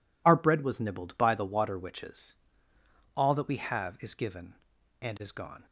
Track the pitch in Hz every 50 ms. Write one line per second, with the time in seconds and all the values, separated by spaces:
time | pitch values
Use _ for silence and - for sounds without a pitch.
0 | _ _ _ _ _ 165 170 165 170 160 160 156 139 135 113 - 117 104 92 90
1 | 90 87 - - 120 113 113 104 101 95 101 107 107 101 98 90 90 90 - -
2 | - - - - - - - _ _ _ _ _ _ _ _ _ _ _ _ _
3 | _ _ _ - 139 139 143 147 139 - 139 110 - - 123 110 95 87 98 -
4 | - 104 - - 123 107 92 90 87 92 - _ _ _ _ _ _ _ _ _
5 | - 120 107 - 107 98 - - 92 78 - - - _